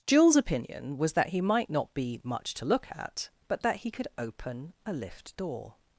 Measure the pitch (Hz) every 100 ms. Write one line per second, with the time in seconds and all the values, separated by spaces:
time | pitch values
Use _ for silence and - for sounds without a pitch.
0 | - 285 330 294 - 127 - - 123 139
1 | 156 - - 180 190 226 - 151 - -
2 | 123 117 123 120 - - 127 - - -
3 | - - - _ _ 196 233 196 233 -
4 | 240 - 117 - 127 120 151 - - 160
5 | 98 - - - 185 117 107 - _